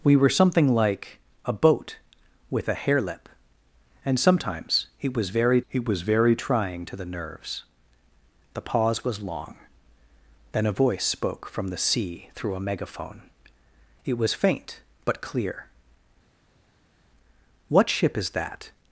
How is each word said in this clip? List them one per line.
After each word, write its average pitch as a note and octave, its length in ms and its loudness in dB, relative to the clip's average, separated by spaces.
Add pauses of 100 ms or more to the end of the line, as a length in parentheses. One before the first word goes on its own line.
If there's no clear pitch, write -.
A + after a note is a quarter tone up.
We C#3+ 120 6
were C3+ 140 6
something E3 440 4
like G#2+ 460 0 (260)
a B2 80 -2
boat C#3 440 2 (520)
with A#2+ 180 -2
a G#2+ 60 -2
hair C#3 260 0
lip. F2+ 300 -6 (760)
And C3 160 0
sometimes - 680 0 (120)
it B2+ 160 -4
was G#2 140 -2
very A#2+ 400 4
it A#2+ 180 -2
was F#2+ 140 0
very A2+ 340 4
trying F#2+ 520 -2
to - 80 -10
the F#2+ 100 -10
nerves... F2 580 -10 (920)
The - 80 -6
pause A2+ 420 0
was G#2+ 180 -4
long. E2 340 -10 (1000)
Then G#2+ 120 0
a G#2+ 60 2
voice G#2+ 320 0
spoke - 460 -4
from G2 180 -6
the F#2 100 -6
sea F2+ 580 -4
through G2+ 200 -4
a F#2 60 -6
megaphone. G2 600 -8 (840)
It B2+ 120 -2
was A2+ 160 0
faint - 460 -2 (240)
but - 160 -2
clear. - 460 -6 (2000)
"What F3+ 180 6
ship - 300 0
is G2 140 -4
that?" - 400 -8 (200)